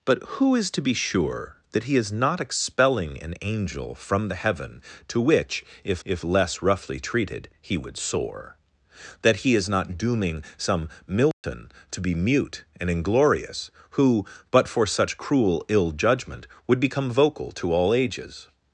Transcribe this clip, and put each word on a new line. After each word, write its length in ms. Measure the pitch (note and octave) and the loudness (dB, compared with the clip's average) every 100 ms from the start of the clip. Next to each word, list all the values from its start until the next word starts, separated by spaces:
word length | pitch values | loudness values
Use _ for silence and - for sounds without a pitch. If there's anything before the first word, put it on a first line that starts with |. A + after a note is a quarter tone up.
But 200 | - B2 | 2 0
who 320 | - - C4+ | 0 0 2
is 160 | B3 F#3 | 4 0
to 100 | - | -2
be 120 | C3+ | -2
sure 640 | A#2+ - F#2+ C#2+ A#1+ - - _ | -2 0 0 0 -4 -10 -16 _
that 120 | - | -4
he 120 | A#2 | 2
is 160 | C3+ G2+ | 0 0
not 300 | G#2+ C3+ F3 | -2 -2 -2
expelling 760 | C3 - - - C3+ A#2+ D#2+ C2+ | -6 -6 -4 2 4 2 -4 -8
an 180 | D#2 E2+ | -10 -8
angel 540 | G2 A2 F2+ D2+ A#1+ | -6 -4 -4 -6 -10
from 340 | B1 - G2 G#2+ | -12 -2 -2 0
the 60 | |
heaven 460 | F2+ A2 E2 B1+ - - - - | -2 -2 -2 -8 -14 -20 -20 -4
to 100 | A#2+ | 0
which, 460 | A#2 C3+ D2 - - - | 4 4 2 -8 -12 -14
if 200 | - F2+ | -4 -4
if 200 | - F2 | -4 -4
less 380 | E2+ F#2+ F2+ - | 0 2 0 0
roughly 380 | F#2+ G2 - C2+ | 0 0 -2 -8
treated, 480 | - A#2+ F#2+ A1 - _ | -4 -4 -4 -8 -14 _
he 160 | - F2+ | -6 -6
would 200 | B1 - | -6 -8
soar, 600 | - D#2+ A#1 - - - _ _ _ - - - | -4 -4 -4 -8 -16 -20 _ _ _ -20 -20 2
that 160 | - - | 2 4
he 180 | C3+ A2+ | 2 2
is 140 | F#2+ | 2
not 280 | F#2+ F2+ F2+ | -2 -2 -4
dooming 460 | A2+ A#2+ F#2 D#2 - - | -2 0 -2 -4 -10 -8
some 320 | - F#2 D2 - - | -2 -2 -4 -12 -4
Milton 640 | G2 C#3+ - - A#1 A1+ - _ | 2 2 0 -10 -12 -18 -20 _
to 100 | - | -6
be 120 | F#2 | -2
mute 520 | E2 F#2+ C#3 - - - - | 0 2 0 -2 -10 -20 -8
and 100 | F2+ | -4
inglorious, 840 | E2+ E2+ A#2 D3 E2 - - - _ - | -2 0 4 4 2 -2 -12 -14 _ -6
who, 340 | - C3+ A2+ G2 - _ | 2 4 4 0 -16 _
but 160 | B2+ - | 2 4
for 180 | - G#2 | 0 0
such 320 | - F#2+ - | 2 -2 -2
cruel 460 | - C#3+ G#2 E2+ - | 0 2 4 2 2
ill 240 | G#2 E2+ | 2 2
judgment, 560 | D2+ G#2+ C3 - - - - - | 2 2 2 -2 -14 -16 -14 0
would 140 | B2+ | 2
become 300 | C3 - C3+ | 2 0 0
vocal 400 | A#2+ D3+ - A#1+ | 4 2 2 -12
to 180 | - F2+ | -4 0
all 220 | E2+ F2+ | 2 2
ages? 560 | A#2+ B2+ - - - - _ _ | 2 0 -4 -12 -18 -20 _ _